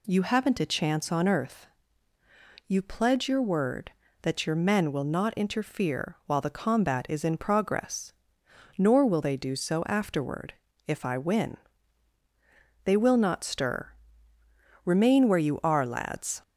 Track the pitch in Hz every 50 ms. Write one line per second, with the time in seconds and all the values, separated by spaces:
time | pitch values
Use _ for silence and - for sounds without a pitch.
0 | _ - 180 190 185 - 247 254 254 285 240 - 156 - - - - 151 156 156
1 | - - 180 170 175 196 196 151 123 - - - - _ _ _ _ _ _ _
2 | _ _ _ _ _ _ _ - - - - - _ _ 190 190 190 - - -
3 | 226 240 262 254 - - 262 269 254 208 175 151 139 127 127 - - - _ _
4 | _ _ _ _ - 165 160 - - 160 156 165 170 196 208 202 170 147 135 139
5 | 139 147 156 180 202 226 - - 208 202 - 220 208 - - - 202 160 131 -
6 | - - - _ _ - 147 143 139 147 - - - 220 226 226 190 151 131 127
7 | 127 - 156 147 - 165 165 - - - 208 214 208 - - - - - - -
8 | - - _ _ _ _ _ _ _ _ - - - - _ - 185 208 240 277
9 | 285 233 180 156 147 143 139 131 - 131 131 135 - - 160 160 - - - 104
10 | 208 - - 156 127 - - - - - - _ _ _ _ _ _ - 156 -
11 | - 127 127 131 139 170 208 226 156 - - - _ _ _ _ _ _ _ _
12 | _ _ _ _ _ _ _ _ _ _ _ _ _ _ _ _ _ 190 196 208
13 | 226 254 254 240 214 185 165 - - - - - 139 123 - - - - - -
14 | - - _ - _ _ _ _ _ _ _ _ _ _ - - _ 180 175 190
15 | 220 247 269 277 262 220 190 175 156 147 143 - - 160 156 147 131 120 117 -
16 | - - - - - - - - _ _ _